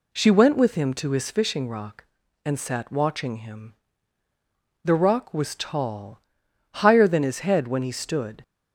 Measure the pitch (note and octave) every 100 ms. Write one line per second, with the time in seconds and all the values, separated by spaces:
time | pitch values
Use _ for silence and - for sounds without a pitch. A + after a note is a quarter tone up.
0 | _ - G#3+ G3 C4 D4 A#3+ F3 C#3 C3
1 | D3 C3+ - - G#3+ D#3 B2+ A2 G#2 -
2 | _ _ _ _ D3+ C#3+ - B2 A#2 C#3
3 | D3+ - C3+ A2+ A2 G#2+ A2 _ _ _
4 | _ _ _ _ _ _ _ _ E3 E3
5 | F#3+ A#3 - D#3 C#3+ - - D3+ B2 G#2
6 | G2+ - _ _ _ _ _ - G#3 A#3
7 | G3+ E3 C#3 - F#3 F#3+ A#2+ C3 B2+ B2
8 | - D#3 A2 A2 - _ _